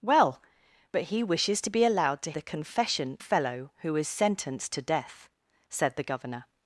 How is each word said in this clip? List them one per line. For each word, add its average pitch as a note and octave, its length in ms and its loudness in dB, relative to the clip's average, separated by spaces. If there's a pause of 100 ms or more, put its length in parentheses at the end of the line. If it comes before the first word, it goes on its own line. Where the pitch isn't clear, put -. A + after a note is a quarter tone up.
"Well, B3 380 4 (520)
but F3 120 2
he A3+ 200 -2
wishes G3 380 0
to G#3+ 80 -2
be A3+ 120 4
allowed E3+ 380 4
to E3 100 -8
the D3+ 120 -6
confession D3+ 760 -2
fellow C3 600 -2
who D#3 180 -2
is D3+ 120 0
sentenced G3 640 -2
to C#3 100 -6
death," - 480 -4 (400)
said - 260 0
the C#3+ 80 -4
governor. B2 400 -6 (200)